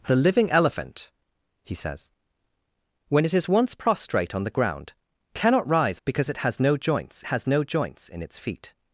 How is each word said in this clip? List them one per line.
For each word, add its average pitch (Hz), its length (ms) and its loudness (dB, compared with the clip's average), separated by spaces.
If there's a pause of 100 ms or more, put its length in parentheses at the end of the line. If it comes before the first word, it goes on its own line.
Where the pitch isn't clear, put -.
"The 131 80 4
living 185 360 4
elephant" - 600 0 (520)
he - 120 -6
says, - 360 -8 (960)
"when 147 160 2
it 165 80 0
is 180 140 2
once 220 280 2
prostrate - 580 -2
on 98 100 -2
the 98 60 -4
ground, 80 440 -2 (400)
cannot 240 340 2
rise 151 380 2
because 139 240 0
it - 100 -6
has 120 200 -2
no 139 180 4
joints - 500 -2
has 123 200 -4
no 143 180 2
joints 127 460 -4
in 85 140 -8
its - 160 -8
feet. - 360 -8 (200)